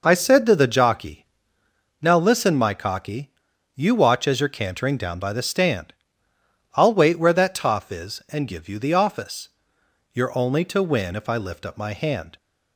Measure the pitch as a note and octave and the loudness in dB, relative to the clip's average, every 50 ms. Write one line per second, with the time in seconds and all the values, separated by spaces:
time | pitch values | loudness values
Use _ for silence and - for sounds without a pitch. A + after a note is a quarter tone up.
0 | - D#3 F3+ F3 - - C4 C#4 A#3 A#3 G#3 D3+ C#3 A#2+ A2+ C3 B2 A#2 G#2+ - | 4 4 2 2 6 4 4 6 6 4 4 4 4 2 4 4 4 2 2 -2
1 | - D#2 D2+ _ _ _ _ _ _ _ _ _ _ _ _ _ _ _ _ _ | -8 -16 -16 _ _ _ _ _ _ _ _ _ _ _ _ _ _ _ _ _
2 | D3 E3+ F3 E3+ E3 G#3+ A#3+ A#3 - G3+ E3 C3+ A2+ G#2 G2 - - G#2 F#2 F#2+ | 2 2 4 4 4 2 2 2 2 0 2 2 0 0 -2 -2 -4 -6 -6 -6
3 | - - G2+ B2 C#3+ _ _ _ _ _ _ _ _ _ _ - C#3+ G3+ B3+ A3 | -8 -10 -10 -10 -12 _ _ _ _ _ _ _ _ _ _ -4 -2 0 2 4
4 | D3+ A#2 B2 - - C#3+ C3+ A#2 D3 C#3 - - G#2+ F#2 F#2+ - - C3+ C#3+ B2 | 4 4 4 2 0 -2 0 0 -2 -4 -2 -6 -6 -6 -4 -4 -4 -4 -2 -4
5 | F#2+ F2 E2+ F2+ G2 G2 G#2 A#2+ B2 - - - F#3 F3 A#2+ F2 D#2 - _ _ | -4 -6 -6 -6 -6 -6 -4 -4 -6 -4 -2 0 0 0 0 -4 -8 -14 _ _
6 | _ _ _ _ _ _ _ _ _ _ _ _ _ _ - - E3 A3+ A3+ G3 | _ _ _ _ _ _ _ _ _ _ _ _ _ _ 2 4 4 4 6 4
7 | D3+ D#3 E3+ D#3+ E3 E3+ E3+ F3+ F#3 F#3 F#3 - - C3 G#2+ G2+ - _ G2+ E2+ | 4 4 4 2 2 2 4 2 0 0 -2 -4 -2 -2 -2 -2 -4 _ -12 -12
8 | E2 G2+ - - _ _ - D3+ C#3+ A2+ F#2 E2 D#2+ - G2 G#2+ B2 C#3+ E3+ F3+ | -12 -12 -14 -16 _ _ -6 -6 -6 -6 -8 -12 -10 -10 -10 -8 -4 -2 0 0
9 | G#3 G3+ - - G#2 - - - - _ _ _ _ _ _ _ _ _ _ _ | 0 0 -4 -8 -12 -12 -14 -16 -16 _ _ _ _ _ _ _ _ _ _ _
10 | _ _ _ A#2+ B2 B2 - B2+ B2 B2+ C3+ D#3 F3+ - - G3+ G3 E3+ D3 A2+ | _ _ _ -4 -4 -2 -2 -2 -2 0 -2 -2 -4 -2 -2 -4 -2 0 -2 -2
11 | F#2+ F2 F2 G#2+ - - A#2 A#2 G2+ F#2 E2 - - F2 - - G#2 G#2+ G#2 - | -2 -4 -8 -8 -6 -6 -6 -6 -6 -8 -12 -10 -12 -14 -10 -8 -8 -8 -8 -6
12 | - D#3 C#3 F#2 D#2+ E2+ - _ _ _ _ _ _ _ _ | -6 -6 -6 -6 -10 -14 -20 _ _ _ _ _ _ _ _